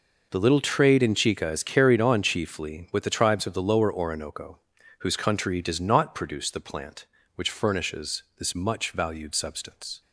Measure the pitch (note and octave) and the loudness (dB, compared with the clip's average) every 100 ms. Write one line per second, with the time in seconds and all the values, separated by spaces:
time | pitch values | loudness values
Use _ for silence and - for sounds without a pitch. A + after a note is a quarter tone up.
0 | _ _ _ F#2+ A2+ C#3+ - - C#3 C3+ | _ _ _ 2 4 4 2 4 6 6
1 | A#2+ G2+ A#2 G2 D#2+ D#2+ - C3+ C3 A#2 | 4 2 2 0 -2 -4 0 4 6 6
2 | A#2 A2+ F#2+ F2+ D#2 - D2+ D#2 F2 G#2 | 4 2 0 -2 -4 -6 -8 -8 -4 -4
3 | - - A2 G#2 G2+ F#2+ F#2 A2 G#2+ F2+ | -2 2 4 4 -2 -2 2 4 2 0
4 | E2 D#2 D2 - D#2 - _ _ - _ | -4 -4 -8 -10 -14 -16 _ _ -20 _
5 | F#2 - - G#2 G2+ F2+ F2 E2 F#2 C3 | -4 0 0 0 -2 -2 -4 -4 2 2
6 | D#3 - D#2+ C#2+ - - - D#2 C#2+ - | 2 -8 -8 -6 -8 -8 -10 -12 -12 -18
7 | - _ _ - - - G#2+ G2 - D#2 | -20 _ _ -8 -8 -2 0 0 -4 -8
8 | D2+ - _ _ E2 F2 G2 A2 - F#2+ | -8 -10 _ _ -6 -2 -2 -2 -6 -4
9 | E2 D#2+ D#2 - D#2 - - _ - - | -4 -6 -6 -6 -6 -10 -14 _ -14 -14
10 | _ | _